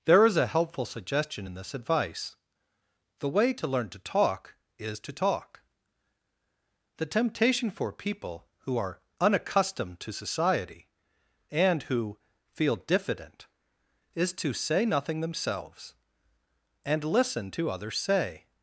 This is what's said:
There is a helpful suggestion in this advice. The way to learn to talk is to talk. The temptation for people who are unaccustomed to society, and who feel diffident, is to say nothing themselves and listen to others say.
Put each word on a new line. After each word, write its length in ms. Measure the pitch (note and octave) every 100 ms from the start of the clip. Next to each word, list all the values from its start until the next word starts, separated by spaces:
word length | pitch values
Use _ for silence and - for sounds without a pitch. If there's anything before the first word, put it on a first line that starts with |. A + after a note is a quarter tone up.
There 200 | - F#3
is 100 | A3
a 120 | F3 A#2
helpful 380 | D#3+ E3 -
suggestion 600 | A#2+ - F#2 C#3+ D3+ -
in 120 | F#2+
this 200 | F2+ F#2+
advice. 640 | B2+ A#2+ D#3+ F#2 E2 - _ _ _ _ _ _ _ _ _
The 100 | C#3+
way 240 | F3 B3
to 120 | B3+ D3
learn 220 | C3 G#2+
to 100 | -
talk 560 | - G3 D#3+ F#2+ - _ _ _
is 220 | A2 G#2+
to 120 | -
talk. 500 | - G3 C3 - - _ _ _ _ _ _ _ _ _ _ _ _ _ -
The 80 | D#3+
temptation 640 | G#3+ A#3+ - A#3+ A#3+ A3
for 200 | - A2+
people 560 | - - - F#2 E2+ _ _
who 180 | - B2
are 240 | F#2+ F2 _ _
unaccustomed 760 | F#3+ G3+ - G3 F#3 - F#2 F2+
to 140 | -
society, 760 | - G2+ - F3 C#3+ F2+ F2 _ _ _ _ _ _ _
and 340 | D3+ F#3 E3
who 340 | - B2 G#2+ G2 _ _ _
feel 240 | - D3+ G#2+
diffident, 720 | - F#3 - A2+ D#2 - - _ _ _ _ _ _
is 180 | F3 F3+
to 180 | - -
say 320 | - - E3
nothing 360 | A#3 D3+ - D#3+
themselves 760 | E3 D#3+ - G2 - - - _ _ _ _ _ _ _ _ _
and 180 | C#3+ D#3
listen 480 | D3+ G#3 B3+ A#2 G2
to 180 | - E3
others 300 | F#2 G#2+ -
say. 500 | - G3 G#2+ D#2+ _ _